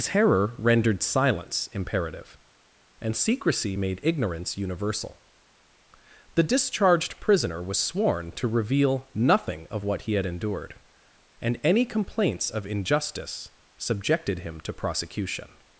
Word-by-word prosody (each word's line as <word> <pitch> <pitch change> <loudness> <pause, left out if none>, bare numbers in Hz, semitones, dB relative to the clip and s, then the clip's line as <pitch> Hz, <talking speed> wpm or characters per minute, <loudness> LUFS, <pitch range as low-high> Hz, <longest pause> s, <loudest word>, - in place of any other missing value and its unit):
Terror 120 - +4
rendered 115 -3 +4
silence - - +1
imperative, 95 -2 -5 0.6
and 110 0 -3
secrecy 170 - +1
made 95 -1 -3
ignorance 115 - -1
universal. 100 +3 -4 1.2
The 165 - +6
discharged 195 - +3
prisoner 130 - +2
was 95 +2 -2
sworn 170 - +1
to 125 - -2
reveal 130 +4 +1
nothing 105 - +2
of 105 -2 -6
what 100 0 -2
he 110 - -2
had 100 -2 +1
endured 95 +3 -5 0.7
and 120 0 -1
any 195 +11 +5
complaints 215 -3 -1
of 110 -3 -5
injustice 105 +10 -2 0.3
subjected 100 - -1
him 80 -2 -10
to - - -7
prosecution. - - -4
110 Hz, 120 wpm, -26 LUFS, 100-160 Hz, 1.2 s, The